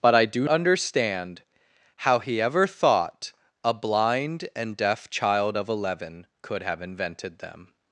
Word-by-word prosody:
But 120 -1 +7
I 115 -1 +8
do 120 +5 -1
understand 150 - +1 0.6
how 125 -2 +4
he 120 -3 -3
ever 175 +12 +3
thought 195 - +1 0.3
a 115 0 +2
blind 115 +8 -1
and 110 -2 -6
deaf - - -1
child 100 +1 +1
of 100 0 -3
eleven 95 -5 -5 0.2
could - - -6
have 85 +1 -5
invented 90 -1 -8
them. - - -15
110 Hz, 145 wpm, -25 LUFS, 95-125 Hz, 0.6 s, I